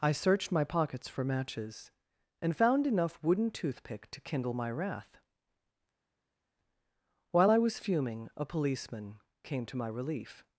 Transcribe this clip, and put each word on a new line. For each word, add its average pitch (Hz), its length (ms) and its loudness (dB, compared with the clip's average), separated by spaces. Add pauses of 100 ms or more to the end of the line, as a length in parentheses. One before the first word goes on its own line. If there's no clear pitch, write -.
I 151 100 4
searched 190 380 2
my 160 120 4
pockets 151 460 0
for - 160 -4
matches, 131 680 -4 (500)
and 160 140 0
found 269 300 4
enough 180 360 0
wooden 185 280 2
toothpick - 600 -6
to - 80 -14
kindle 123 340 -2
my 120 160 -2
wrath. 135 480 -6 (2250)
While 185 200 6
I 220 80 6
was 233 220 2
fuming, 120 580 -2
a 147 80 -4
policeman 123 760 -4 (240)
came 131 240 -4
to 131 100 -8
my 120 100 -4
relief. 120 580 -8 (140)